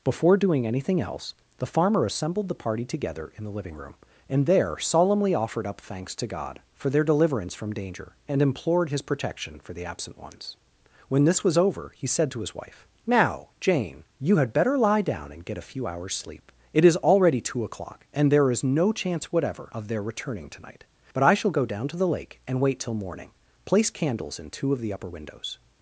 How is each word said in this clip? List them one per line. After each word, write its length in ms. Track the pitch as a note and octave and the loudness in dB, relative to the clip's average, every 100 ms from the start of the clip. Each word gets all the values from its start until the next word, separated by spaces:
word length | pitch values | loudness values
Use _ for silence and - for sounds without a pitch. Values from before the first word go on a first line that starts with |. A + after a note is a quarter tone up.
Before 320 | - - E3 | -2 2 4
doing 300 | F#3+ G3 D3 | 6 4 2
anything 340 | A2+ B2 C#3 F#3 | 0 -2 0 0
else 360 | F#2+ C2+ - - _ _ | -2 -8 -12 -18 _ _
the 80 | C3 | -2
farmer 380 | - F#3 G#3+ | 0 2 2
assembled 420 | G#2+ - D#3 F3+ G3 | 0 -2 -4 -4 -4
the 80 | |
party 300 | - A2+ A2 | -4 -4 -4
together 460 | B2 B2+ G2+ D#2+ D#2 | -4 -4 -6 -6 -10
in 80 | - | -10
the 80 | G#2+ | -8
living 240 | G#2 F2+ | -8 -8
room, 180 | D2+ C#2 - - _ - | -10 -14 -16 -20 _ -2
and 200 | C3+ C#3+ | 0 4
there 320 | F#3 F#2+ D2+ | 4 2 -2
solemnly 560 | - E3 F#3 G#3 G3+ | 0 2 4 2 2
offered 320 | D3+ A2 A#2 G2+ | 0 0 -2 -6
up 120 | G2+ | -8
thanks 360 | - F#2+ F2+ | -10 -10 -10
to 100 | - | -8
God 340 | A2+ E2+ C#2 C2 _ | -6 -6 -8 -12 _
for 160 | _ C#3 | _ 0
their 140 | C#3+ | 2
deliverance 500 | D3+ D3+ D#3+ B2 E2+ | 4 4 4 2 -4
from 180 | - G#2 | -8 -6
danger, 440 | G#2 F#2+ F2+ - _ - | -6 -8 -10 -14 _ -4
and 140 | C#3 | 2
implored 480 | C#3+ - - F3 E3 | 2 2 0 0 0
his 140 | C#3 | -4
protection 560 | - C#3 G#2 - - D2+ | -4 -4 -4 -6 -12 -12
for 160 | - | -12
the 100 | F2 | -10
absent 320 | F2 E2+ - - | -8 -8 -12 -14
ones. 400 | - - - - _ _ _ _ - | -18 -16 -18 -18 _ _ _ _ 0
When 180 | C3+ | 4
this 180 | D3 F#3 | 4 4
was 120 | F#3 | 2
over 360 | D#3+ G3 A#2+ C#2+ | 4 2 -2 -12
he 120 | _ C3 | _ -4
said 240 | - D3+ | 0 -2
to 80 | A#2+ | -2
his 160 | G#2 | -8
wife: 320 | - - - - _ | -10 -14 -20 -20 _
"Now, 440 | - A#3+ C#3 C#2+ D2 _ | 0 4 4 0 -12 _
Jane; 460 | - E3 F2+ C#2 - _ | 0 0 -2 -10 -20 _
you 180 | C#3+ G3 | 2 4
had 160 | A#2+ | 4
better 220 | C#3+ G#3+ | 2 2
lie 280 | C#4 G#3+ G#3+ | 2 2 2
down 280 | F3+ F#2 C#2+ | 0 -4 -8
and 140 | D#2 | -12
get 140 | F2 G2 | -8 -8
a 100 | - | -8
few 160 | C3 | -8
hours' 300 | A2 E2+ F#2 | -6 -6 -6
sleep. 360 | - - D#2+ - _ _ | -8 -8 -16 -20 _ _
It 100 | D#3 | 4
is 140 | E3+ D#3+ | 4 4
already 440 | D3+ G3 F#3 B2+ | 4 6 6 4
two 220 | - B2 | -2 -4
o'clock, 440 | G#2+ - - - _ | -6 -8 -12 -14 _
and 200 | - D3 | 2 4
there 180 | D3 C3+ | 6 4
is 140 | B2 | 2
no 280 | C3+ C#3+ F#3+ | 0 2 2
chance 400 | G#3+ F3+ E3+ - | 0 -4 -4 -2
whatever 380 | E3+ B2+ F#2 - | -2 -2 -6 -10
of 160 | A2+ G#2 | -10 -4
their 140 | A2 | -4
returning 480 | G#2 - - G#2 D2 | -4 -6 -6 -8 -10
tonight, 360 | - - - - _ _ | -16 -18 -20 -20 _ _
but 80 | C3 | 4
I 140 | C#3 | 6
shall 160 | G3+ E3+ | 6 2
go 160 | D3+ B2 | 0 0
down 200 | G2+ C3+ | -2 -4
to 80 | F3 | -2
the 100 | F#3 | 0
lake 340 | G#2+ - - - | -2 -6 -14 -4
and 120 | C3 | 2
wait 200 | C#3 C3 | 2 0
till 160 | - | -4
morning. 380 | A2+ F#2+ - - _ _ _ | -4 -6 -10 -14 _ _ _
Place 260 | - G3 A3 | 2 2 2
candles 480 | - D#3 A2 D2 - | -2 -2 -2 -6 -10
in 100 | D#2 | -12
two 240 | - C#3 | -4 -2
of 80 | C3+ | 0
the 120 | A2+ | -2
upper 180 | G2 F#2 | -6 -8
windows. 500 | E2+ D2+ - - - _ _ | -10 -12 -12 -12 -12 _ _